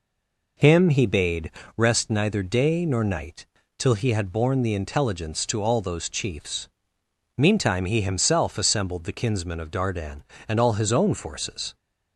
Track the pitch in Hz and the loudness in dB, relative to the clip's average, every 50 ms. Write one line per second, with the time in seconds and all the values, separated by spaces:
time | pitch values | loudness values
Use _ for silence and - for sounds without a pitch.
0 | _ _ _ _ _ _ _ _ _ _ _ _ - 147 160 170 185 180 139 139 | _ _ _ _ _ _ _ _ _ _ _ _ 6 8 8 8 6 6 6 4
1 | 127 101 104 98 92 87 85 82 82 82 _ - - - _ - 113 117 113 - | 4 4 4 2 2 2 0 -2 -6 -8 _ -14 -20 -12 _ 2 2 4 4 2
2 | - - 110 104 104 107 98 104 95 92 - 120 135 156 165 170 175 160 131 117 | 0 0 0 0 0 0 -2 -2 -2 0 0 2 2 2 0 0 0 0 0 2
3 | 110 104 92 90 - 87 - - - _ _ _ _ _ _ _ - 135 117 95 | 2 0 0 -2 -4 -10 -14 -18 -20 _ _ _ _ _ _ _ 2 2 2 2
4 | 117 131 110 107 104 92 90 110 120 127 135 131 123 113 104 98 98 - - 147 | 2 0 0 0 -2 -2 -2 -2 0 0 0 0 0 0 0 -2 -4 -2 -2 0
5 | 143 117 95 80 82 78 - - - - - 110 101 110 120 117 92 92 85 85 | 0 0 -2 -4 -8 -8 -6 -8 -6 -4 -4 -2 0 0 0 0 -2 -4 -6 -6
6 | - - - - - 104 80 71 - - - - - _ _ _ _ _ _ _ | -8 -8 -8 -6 -6 -6 -8 -10 -12 -10 -10 -10 -10 _ _ _ _ _ _ _
7 | _ _ _ _ _ _ _ - 135 180 220 202 - 120 92 92 95 87 113 113 | _ _ _ _ _ _ _ 2 4 4 4 4 0 0 0 0 -2 0 0 0
8 | 95 98 95 90 - - 160 170 127 98 - - 98 - - 110 98 90 90 87 | 0 0 -2 -2 0 0 2 0 0 -2 -4 -2 -2 0 0 0 -2 -2 -6 -6
9 | 82 - - - - 113 107 95 82 90 85 82 82 78 - 92 92 98 92 87 | -8 -8 -6 -4 -2 -2 -2 -2 -4 -6 -6 -8 -8 -6 -4 -2 -2 -2 -4 -4
10 | 78 73 73 73 - _ - - - - 110 110 120 123 107 101 113 101 117 143 | -8 -8 -12 -14 -18 _ -20 -18 -6 -2 0 2 2 2 2 0 0 2 2 2
11 | 202 202 113 - - 80 73 - - - - - - - - _ _ _ _ _ | 2 2 0 -2 -6 -12 -10 -10 -10 -10 -10 -10 -12 -12 -12 _ _ _ _ _
12 | _ _ _ | _ _ _